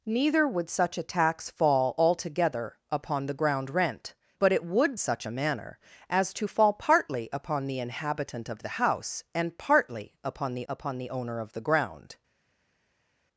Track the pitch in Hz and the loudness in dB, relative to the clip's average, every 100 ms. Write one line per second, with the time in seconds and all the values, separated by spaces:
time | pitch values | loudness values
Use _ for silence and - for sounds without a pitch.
0 | - 226 294 320 302 180 170 - 175 - | -2 0 2 4 2 0 -2 0 0 -2
1 | 160 180 160 165 - - 156 135 131 - | -4 2 2 2 -12 2 4 4 2 4
2 | 165 170 175 147 165 123 113 _ _ 147 | 4 4 -2 0 0 0 -8 _ _ -4
3 | - 143 139 135 151 135 135 160 165 107 | -2 -2 -2 0 2 2 -2 0 0 -2
4 | - _ _ _ 190 190 170 196 277 247 | -14 _ _ _ 4 4 2 2 2 0
5 | - 120 113 123 151 123 - - _ - | -4 -2 -4 -2 -2 -2 -6 -16 _ -20
6 | - 185 185 - 208 - 214 202 - 330 | -2 0 0 -4 -4 4 4 4 2 2
7 | - 127 113 143 - 147 135 131 120 117 | 2 -6 -4 -8 -4 -4 -2 -4 -6 -6
8 | 151 151 143 120 113 107 110 - 240 104 | -4 -4 -4 -6 -8 -8 -8 -2 0 0
9 | - - - 170 170 - - 285 - 117 | -6 -12 -8 -6 -6 -6 2 2 2 -10
10 | 104 _ 143 - 135 123 - 135 143 127 | -10 _ -10 -4 -4 -4 -6 -6 -6 -6
11 | 123 127 120 117 107 - 123 156 110 78 | -6 -6 -4 -6 -6 -6 0 0 0 -8
12 | 53 - _ _ _ _ _ _ _ _ | -18 -20 _ _ _ _ _ _ _ _
13 | _ _ _ | _ _ _